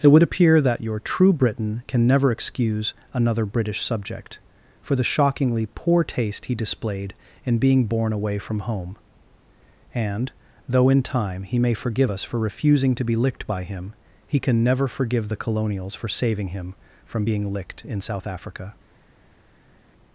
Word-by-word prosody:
It 150 - +7
would 155 +3 +10
appear 165 -2 +6
that 125 -4 +1
your 110 -1 -4
true 185 - +4
Briton 120 - 0
can 120 -2 +2
never 135 0 +5
excuse 110 -2 -1 0.2
another 115 -3 +1
British 105 0 -2
subject 105 -5 -5 0.4
for 140 - -1
the 125 - +1
shockingly 130 -5 +1
poor 170 0 +3
taste 115 -8 -3
he 125 - -2
displayed 100 -3 -4 0.3
in 120 -3 +2
being 135 0 +4
born 115 0 0
away 105 -1 -2
from 105 +1 -5
home. 100 -5 -6 1.0
And, 115 +2 -2 0.4
though 130 0 +5
in 135 0 +5
time 105 -9 -3
he 120 +5 -2
may 120 -1 +3
forgive 125 +1 0
us 95 -1 -2
for 120 - -4
refusing 135 +4 +3
to 125 - -3
be 115 0 0
licked 130 +2 -1
by 95 -3 -4
him, 95 +2 -9 0.3
he 145 - 0
can 120 -4 +2
never 130 +3 +3
forgive 120 -4 -2
the 110 0 -4
Colonials 105 -4 -3
for 115 - -7
saving 105 -3 0
him 90 0 -8 0.3
from 110 -3 -3
being 105 -2 -1
licked 95 -3 -9
in 100 -3 -5
South 95 +1 -3
Africa. 95 +1 -9
115 Hz, 165 wpm, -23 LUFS, 105-130 Hz, 1.0 s, would